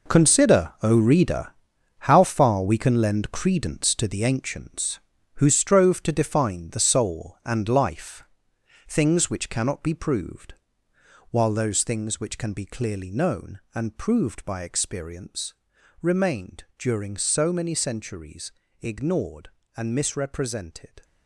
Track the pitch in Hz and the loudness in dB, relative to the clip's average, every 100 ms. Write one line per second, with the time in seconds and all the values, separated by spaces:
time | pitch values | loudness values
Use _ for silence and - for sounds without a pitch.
0 | - 165 160 - 285 120 80 _ 110 117 | 6 6 6 6 6 6 4 _ 4 4
1 | 110 165 156 67 - _ _ _ _ _ | 6 4 4 0 -6 _ _ _ _ _
2 | - 156 185 - 131 98 95 110 131 120 | 6 6 6 4 4 4 2 2 2 2
3 | 110 104 104 - 190 180 90 69 - - | 2 0 -4 -2 0 0 -2 -4 -4 -2
4 | 104 98 117 131 - - 60 - - - | -4 -2 -2 -2 -4 -12 -14 -8 -8 -8
5 | _ _ _ - 143 - - 196 185 170 | _ _ _ 2 4 4 4 6 6 2
6 | - 156 147 156 120 90 82 - - 135 | -2 -2 0 0 0 -4 -10 -2 2 2
7 | 107 80 85 - - 113 104 131 110 80 | 2 -4 -12 -14 -4 -2 2 2 2 -4
8 | - - - _ _ _ _ _ - - | -16 -20 -20 _ _ _ _ _ -4 0
9 | 151 170 - 110 - - 120 - 156 156 | 2 2 0 -4 -6 -2 -2 -2 -6 -4
10 | - 120 80 - - - _ _ _ _ | -2 -2 -4 -14 -20 -20 _ _ _ _
11 | _ - _ 117 113 107 110 98 - 113 | _ -20 _ 0 2 0 -2 -2 -4 -4
12 | 110 - 107 - 113 104 95 - 120 101 | -6 -8 -8 -6 -6 -6 -10 -6 -6 -6
13 | 92 104 180 101 - 98 _ 120 113 - | -6 -2 -2 -4 -10 -18 _ -8 -8 -6
14 | - 233 131 - - 92 87 - - 98 | -2 0 0 -4 -8 -8 -6 -6 -6 -8
15 | 82 87 104 - - _ _ _ _ _ | -10 -14 -14 -12 -12 _ _ _ _ _
16 | 165 180 190 120 92 - - _ 127 110 | -2 0 0 -4 -10 -18 -20 _ -4 -2
17 | 101 98 - - 160 180 170 160 139 110 | -4 -6 -2 0 0 -2 -4 -4 -4 -6
18 | - 87 78 82 - _ _ _ 117 107 | -10 -14 -16 -16 -18 _ _ _ -10 -6
19 | 147 180 87 76 - _ _ - 113 123 | -2 -2 -4 -10 -20 _ _ -8 -4 -2
20 | 147 - 139 - 127 113 85 - - - | -4 -4 -6 -6 -6 -6 -12 -18 -20 -20
21 | _ _ | _ _